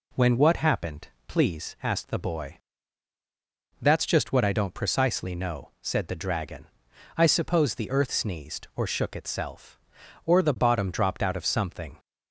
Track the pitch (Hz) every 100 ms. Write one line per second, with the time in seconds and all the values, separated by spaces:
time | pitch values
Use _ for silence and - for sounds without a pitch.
0 | _ - 123 120 151 - 151 131 82 76
1 | - _ - 170 120 80 - - 123 104
2 | - 110 90 80 69 - _ _ _ _
3 | _ _ _ _ _ _ _ _ 127 160
4 | - 156 - 131 104 101 98 - 98 -
5 | 131 - 95 87 92 76 - _ - 117
6 | 87 85 95 82 80 76 76 _ _ -
7 | - - 165 - 160 175 143 - 107 135
8 | 139 - 107 85 69 - - - 107 -
9 | 107 85 - - 76 71 - _ _ -
10 | - - - 180 156 120 120 117 95 87
11 | 98 - 98 90 - - 98 - 78 76
12 | _ _ _